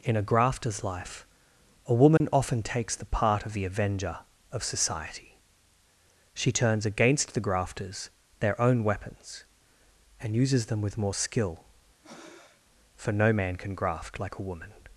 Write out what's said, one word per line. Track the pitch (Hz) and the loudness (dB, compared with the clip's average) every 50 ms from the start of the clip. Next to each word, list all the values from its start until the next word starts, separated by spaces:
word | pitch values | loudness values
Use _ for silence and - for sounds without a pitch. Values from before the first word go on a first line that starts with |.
| - | 0
In | 127 113 | 0 0
a | 107 101 | 0 2
grafter's | - 117 113 120 131 131 - - 117 98 - - | 2 4 4 4 2 0 -2 -4 -6 -4 -4 -6
life | 101 92 87 90 - - - - _ _ _ _ _ _ _ _ _ _ _ _ | -6 -6 -6 -10 -12 -14 -16 -18 _ _ _ _ _ _ _ _ _ _ _ _
a | - 120 | 0 6
woman | 117 135 156 160 - - - - | 8 8 8 8 6 4 4 2
often | 139 - - 131 113 104 | 0 2 2 -2 -2 -2
takes | - - 123 113 - - | -2 -4 -4 -4 -4 -6
the | - 104 | -8 -4
part | - - - 120 110 104 101 - | -4 0 2 4 4 2 2 0
of | 107 104 | -4 -4
the | 104 95 | -4 -4
avenger | 92 95 110 104 101 101 95 98 87 82 - - _ _ _ _ _ | -2 0 0 0 0 0 -2 -4 -6 -6 -10 -14 _ _ _ _ _
of | - 113 - | -8 -6 -6
society. | - - - - - 92 78 80 80 - - - - _ _ _ _ _ _ _ _ _ _ _ _ _ _ _ _ _ _ _ _ _ | -6 -2 -2 -2 -2 -2 -6 -8 -10 -12 -16 -18 -20 _ _ _ _ _ _ _ _ _ _ _ _ _ _ _ _ _ _ _ _ _
She | - - 131 | -2 -2 0
turns | 117 - 123 113 110 107 104 | 2 2 2 2 2 2 -2
against | 110 101 - 117 123 143 147 - - - | -4 0 2 4 4 4 2 0 -2 -4
the | 123 | -4
grafters | 98 101 92 92 92 - - - 98 95 98 - - - _ _ _ _ _ _ | -2 0 -2 -2 -2 -4 -8 -10 -10 -10 -10 -12 -14 -14 _ _ _ _ _ _
their | - 104 101 - | -2 -2 0 2
own | 120 123 127 120 107 | 4 4 4 4 2
weapons, | 107 101 - - - - _ - - - - - _ _ _ _ _ _ _ _ _ _ _ _ _ _ _ | 0 0 0 -6 -14 -16 _ -18 -18 -18 -18 -18 _ _ _ _ _ _ _ _ _ _ _ _ _ _ _
and | - 110 107 | -6 -2 2
uses | 113 135 131 135 127 110 | 2 4 4 4 0 2
them | - 117 107 | 0 -2 -2
with | 104 101 - | -2 -2 -2
more | 110 104 98 | -2 -2 -2
skill, | 95 - - - - 131 107 90 82 - - - _ _ _ _ _ _ _ - - - - - - - - - _ _ _ _ _ _ _ _ _ | -2 -2 -6 -2 -2 -2 -2 -2 -4 -10 -16 -20 _ _ _ _ _ _ _ -20 -20 -20 -20 -20 -20 -20 -20 -20 _ _ _ _ _ _ _ _ _
for | - - 117 101 | -6 -4 -2 2
no | 101 107 113 | 4 4 4
man | 110 104 95 92 90 | 4 4 0 -2 -4
can | 90 - 101 95 | -6 -8 -8 -4
graft | - 101 90 82 78 - - - - | -2 -2 -2 -2 -4 -8 -12 -10 -8
like | 101 90 - - | -8 -8 -8 -8
a | 101 | -8
woman. | 95 90 82 78 101 - - - - - | -8 -8 -10 -12 -18 -20 -20 -20 -20 -20